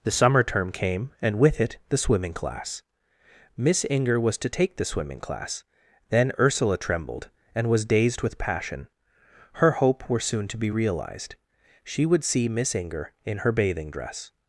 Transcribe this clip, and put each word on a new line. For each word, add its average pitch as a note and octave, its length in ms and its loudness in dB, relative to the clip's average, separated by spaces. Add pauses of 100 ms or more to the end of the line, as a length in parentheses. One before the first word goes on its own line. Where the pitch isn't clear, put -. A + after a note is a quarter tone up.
The A2 80 -2
summer B2 320 6
term F#2 280 -2
came, F#2+ 400 -4 (100)
and G#2+ 160 0
with C#3 240 4
it - 160 -2 (120)
the C#3 80 0
swimming F#2 360 0
class. - 480 -8 (720)
Miss D3+ 340 2
Inger B2+ 300 2
was A#2 200 2
to - 100 -2
take - 280 0
the - 80 -2
swimming C#2+ 340 -4
class. - 440 -8 (460)
Then B2 300 4
Ursula A#2+ 380 4
trembled D2 520 -6 (240)
and A#2 160 -2
was A2 160 2
dazed A2+ 360 2
with - 160 -4
passion. C#2+ 500 -6 (680)
Her E3 180 4
hope - 380 0
were A#2+ 100 0
soon G#2+ 280 -4
to A2 100 -10
be A2 140 -2
realized. G#2 680 -4 (480)
She - 220 0
would E3 180 4
see A#2+ 240 2
Miss A2+ 260 -2
Inger E2 380 -6 (140)
in G#2+ 120 -4
her A#2 140 2
bathing F2+ 380 0
dress. - 420 -10 (160)